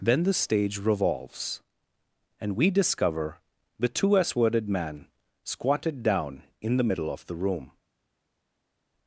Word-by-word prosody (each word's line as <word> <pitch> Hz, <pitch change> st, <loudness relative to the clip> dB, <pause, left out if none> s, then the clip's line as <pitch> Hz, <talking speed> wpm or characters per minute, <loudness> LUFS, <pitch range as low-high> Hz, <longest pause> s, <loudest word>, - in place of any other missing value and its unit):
Then 125 Hz, +8 st, +4 dB
the 195 Hz, +2 st, +3 dB
stage 105 Hz, -, +1 dB
revolves, 100 Hz, -1 st, -1 dB, 0.8 s
and 105 Hz, -2 st, -3 dB
we 165 Hz, -, +4 dB
discover 85 Hz, -, +1 dB, 0.4 s
the 125 Hz, -, +2 dB
Two 195 Hz, +11 st, +3 dB
S 185 Hz, -3 st, +2 dB
worded 115 Hz, -2 st, +2 dB
Man 80 Hz, -7 st, -3 dB, 0.4 s
squatted 145 Hz, +1 st, -1 dB
down 80 Hz, -12 st, 0 dB, 0.2 s
in 115 Hz, +3 st, 0 dB
the 125 Hz, -3 st, +2 dB
middle 95 Hz, -6 st, -1 dB
of -, -, -9 dB
the 85 Hz, -, -6 dB
room. 90 Hz, -5 st, -3 dB
110 Hz, 130 wpm, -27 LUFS, 90-130 Hz, 0.8 s, Then